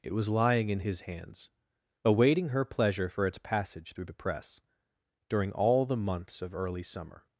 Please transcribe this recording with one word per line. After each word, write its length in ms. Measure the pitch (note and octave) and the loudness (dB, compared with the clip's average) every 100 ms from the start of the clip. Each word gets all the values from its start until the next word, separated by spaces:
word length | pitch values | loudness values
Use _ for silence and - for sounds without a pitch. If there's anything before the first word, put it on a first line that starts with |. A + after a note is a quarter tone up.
It 100 | - | -4
was 160 | G2+ G#2+ | -2 0
lying 400 | A2 A#2+ A#2+ G#2+ | 2 4 2 0
in 120 | G2+ | -2
his 240 | G2 F#2 | -2 -6
hands, 480 | - E2+ E2+ - - _ _ _ _ _ | -8 -12 -12 -18 -20 _ _ _ _ _
awaiting 460 | A2+ G#2+ B2+ D#3+ E3+ | 4 6 6 4 0
her 140 | C3 | -2
pleasure 460 | C3 - G#2+ F#2 F#2 | -2 2 2 2 -2
for 160 | - F#2+ | 0 -2
its 120 | - | -2
passage 560 | - G#2+ F#2+ - D#2+ | -4 -4 -4 -12 -16
through 140 | - F2 | -12 -12
the 80 | |
press, 460 | - F#2+ D#2 - - _ _ _ _ _ _ _ | -6 -6 -6 -10 -20 _ _ _ _ _ _ _
during 220 | G#2+ G2 | 0 0
all 340 | - G#2+ B2+ C3 | 0 2 2 2
the 100 | B2 | -2
months 460 | G2+ F2+ E2+ - | -2 -4 -6 -12
of 120 | F2+ | -10
early 300 | F2 F#2 F2+ | -6 -4 -6
summer. 420 | F2+ F#2+ D#2+ - _ | -8 -12 -12 -18 _